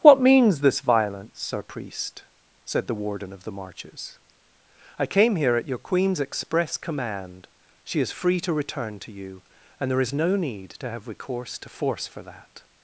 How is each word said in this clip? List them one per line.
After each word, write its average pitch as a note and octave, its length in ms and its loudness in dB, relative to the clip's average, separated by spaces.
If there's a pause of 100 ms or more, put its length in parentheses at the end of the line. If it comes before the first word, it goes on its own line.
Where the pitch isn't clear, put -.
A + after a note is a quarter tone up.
"What C#4 180 12
means B3 420 6
this C#3 180 4
violence, G#2+ 600 0
sir - 220 -6
priest?" - 600 -12 (420)
said A#2 220 -2
the A#2+ 80 0
Warden G2+ 360 -6
of F#2 120 -16
the A2 80 -8
Marches. F#2+ 680 -14 (800)
"I C#3 80 0
came G#3+ 300 4
here C3 200 2
at A#2+ 120 -2
your C3 100 -4
queen's F#3 420 0
express - 580 -4
command; G2 720 -8 (360)
she - 160 -4
is B2 120 0
free F3+ 300 -2
to F3 120 -4
return A#2+ 460 -6
to - 120 -14
you, F#2+ 320 -12 (360)
and C3 120 -2
there C3 80 2
is B2 140 0
no E3+ 220 0
need A2 340 -4 (100)
to B2 100 -8
have A2 180 -10
recourse B2 520 -8
to - 100 -16
force - 380 -4
for - 140 -14
that". F#2 420 -20 (200)